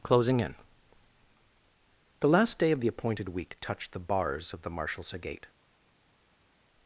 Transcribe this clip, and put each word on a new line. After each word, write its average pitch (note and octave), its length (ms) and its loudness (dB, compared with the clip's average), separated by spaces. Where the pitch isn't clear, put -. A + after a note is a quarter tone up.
Closing B2 360 4
in F2+ 160 -2
The D3 80 4
last G3+ 280 4
day D#3+ 140 2
of C#3+ 80 2
the A#2 80 0
appointed G#2+ 420 -2
week F2 300 -8
touched - 320 -8
the F#2+ 80 -8
bars F2 540 -2
of E2+ 80 -12
the F2 80 -8
Marshalsea E2+ 500 -6
gate. - 280 -10